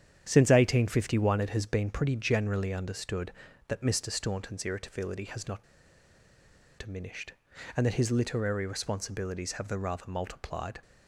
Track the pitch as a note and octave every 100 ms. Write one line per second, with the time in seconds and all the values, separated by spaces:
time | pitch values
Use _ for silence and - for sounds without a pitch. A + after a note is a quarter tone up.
0 | - - - D3 C3 B2+ B2 B2+ A2+ A#2+
1 | - A2 G#2 G#2 G2+ A2+ G#2 A2 G#2 -
2 | C#3+ A#2+ - A#2 G#2 G2 G2 F#2+ F#2 F#2+
3 | - F#2+ F2 - - - - A2 B2+ A2+
4 | - - A#2 F#2+ - G2 F#2 F#2+ - -
5 | F#2 F#2 G2+ A2+ - G2 _ - - -
6 | _ - - - - - - - G#2+ F#2+
7 | F2+ - - - _ - - - A#2+ G#2+
8 | A#2 A#2+ A#2 A#2+ G#2+ G#2 F#2+ F#2+ - G2+
9 | - G2 F#2+ F2+ F2 - G#2 G2 F#2+ F2+
10 | - F2+ F2+ - - E2 F#2 - - -